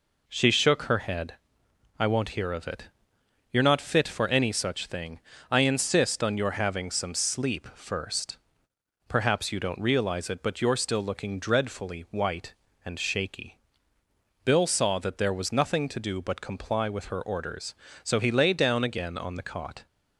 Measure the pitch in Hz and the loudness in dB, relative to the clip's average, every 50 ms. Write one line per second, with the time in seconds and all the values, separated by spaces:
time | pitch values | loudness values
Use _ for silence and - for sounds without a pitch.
0 | _ _ _ _ _ _ - - - 120 117 - - 147 147 - - - 117 104 | _ _ _ _ _ _ -2 4 4 4 4 6 4 4 4 2 2 0 0 0
1 | - - 90 85 82 82 - _ _ _ _ _ _ _ _ _ _ _ _ - | 0 -4 -4 -4 -4 -8 -10 _ _ _ _ _ _ _ _ _ _ _ _ -2
2 | 110 107 110 113 107 - - 113 95 90 87 85 - 80 80 - - - _ _ | 0 2 2 0 0 -2 -4 -4 -4 -4 -4 -6 -6 -8 -10 -10 -12 -20 _ _
3 | _ _ _ _ _ _ _ _ _ _ - 123 131 143 143 139 - - - 165 | _ _ _ _ _ _ _ _ _ _ 2 4 6 6 4 4 0 2 2 2
4 | 143 - - - 113 - 123 131 131 113 101 - - 95 90 - - - - 87 | 2 2 -2 -2 0 2 4 2 2 2 0 -2 -4 -4 -4 -6 -8 -8 -8 -8
5 | 82 80 80 80 _ - - - - _ 123 127 135 135 135 131 - - - 175 | -8 -8 -12 -16 _ -20 -20 -20 -6 _ 4 4 4 4 2 0 0 2 4 4
6 | 127 - - - 117 107 104 104 101 101 95 - 107 101 92 92 90 90 - - | 4 2 0 -2 0 0 0 0 0 0 0 0 -2 0 0 -2 -6 -4 -4 -6
7 | - 87 87 - - - - - 127 139 104 - - - - - - - - 82 | -6 -4 -4 -4 -2 -2 -2 -2 -2 -2 -4 -4 -8 -16 -20 -20 -8 -6 -6 -6
8 | 73 - - - - - - _ _ _ _ _ _ _ _ _ _ _ _ _ | -4 -4 -6 -6 -6 -8 -14 _ _ _ _ _ _ _ _ _ _ _ _ _
9 | _ _ - 120 104 120 104 - - - 107 95 90 92 - - 104 117 135 135 | _ _ -2 2 4 4 2 2 0 -6 -4 -4 -4 -4 -4 0 0 2 2 2
10 | 110 98 87 87 85 - 95 90 - 110 95 - 123 120 127 123 - - 117 107 | 2 0 -2 -4 -4 -6 -8 -4 -4 -6 -2 0 2 2 2 0 0 0 -2 -2
11 | 101 101 98 - - 101 98 95 - 107 117 131 135 120 - - 101 90 87 85 | 0 -2 -4 -4 -4 -6 -6 -6 0 2 2 2 2 0 -8 -10 -8 -8 -8 -10
12 | 80 _ - 104 101 98 85 87 - - - _ _ _ _ _ _ 90 87 85 | -12 _ -2 0 0 0 0 -4 -10 -14 -20 _ _ _ _ _ _ -10 -8 -6
13 | - - - 101 95 92 - - - - _ _ _ _ _ _ _ _ _ _ | -4 -2 -2 -2 -4 -4 -8 -16 -18 -18 _ _ _ _ _ _ _ _ _ _
14 | _ _ _ _ _ _ _ _ _ 127 139 170 180 165 - - 127 104 95 92 | _ _ _ _ _ _ _ _ _ 4 4 4 4 2 0 0 2 2 0 0
15 | 87 98 90 - 104 98 95 92 92 - 117 127 147 - - 160 147 135 - - | -2 -4 -2 0 0 0 0 -2 -4 -2 0 0 0 2 0 -2 -2 -2 -6 -6
16 | 104 107 95 92 87 - 92 - - - 98 92 - - 113 110 110 107 101 104 | -6 -4 -4 -4 -4 -6 -6 -6 -6 -10 -10 -10 -2 4 4 4 4 4 0 -4
17 | - - 98 92 - - 101 87 80 80 - - - - - _ - - - - | -4 -4 -4 -4 -2 0 -2 -2 -2 -6 -8 -8 -10 -12 -12 _ -20 -20 -20 -12
18 | _ - 123 110 107 123 113 127 147 180 190 156 143 127 120 120 123 120 110 92 | _ 2 2 4 4 4 6 6 6 6 6 4 4 4 4 2 0 0 -2 -4
19 | 87 87 87 - - 90 90 92 - - - 92 76 - - - - _ _ _ | -4 -4 -6 -6 -6 -6 -6 -6 -8 -8 -8 -8 -8 -8 -12 -16 -20 _ _ _
20 | _ _ _ | _ _ _